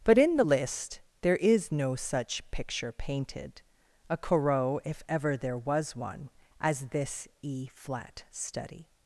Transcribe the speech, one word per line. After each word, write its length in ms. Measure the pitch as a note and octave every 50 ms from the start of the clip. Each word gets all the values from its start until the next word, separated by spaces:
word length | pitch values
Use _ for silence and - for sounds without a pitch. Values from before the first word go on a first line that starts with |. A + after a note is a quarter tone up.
| -
But 140 | - A3+
in 180 | A#3+ C#4+ E4+ E4+
the 80 | C#4+
list 600 | A3+ D#3 C#3 B2+ C3 - - - - - - - - _ _ _
there 140 | - F3 F3+
is 360 | - D#3+ G#3+ A3+ G#3+ E3+ -
no 240 | D#3 D3 C#3 C3 C3
such 520 | B2+ - - - C3 A#2 - - - - -
picture 400 | - - - - - - - A#2+
painted, 720 | - - - - C#3 C#3 C3+ - - - C#2+ C#3 - - _ _ _ _ _ _ _ _ _ -
a 80 | E3
Corot 680 | - - - F3+ D#3 C#3+ D3 C#3 C3+ B2+ B2+ C#3+ C#3+ -
if 180 | D#3+ D#3 - - -
ever 260 | D#3 D#3 C#3 D3+ C#3
there 220 | B2 - B2+ B2
was 380 | B2 A#2 C#3+ C#3+ D#3 D#3 - -
one, 340 | B2 A#2+ G2 - - C#3+ C3 _ - - _ _ _
as 280 | - D#3 D3+ C3 C3+ B2
this 380 | - D3 C#3 - - - - - _ _
E 260 | - C#3+ C3+ C3 C3 B2+ _
flat 520 | - - - C3 A#2+ - - _ - - _
study. 580 | - - - - - - A#2+ - C#3 - E3 _ _ _ _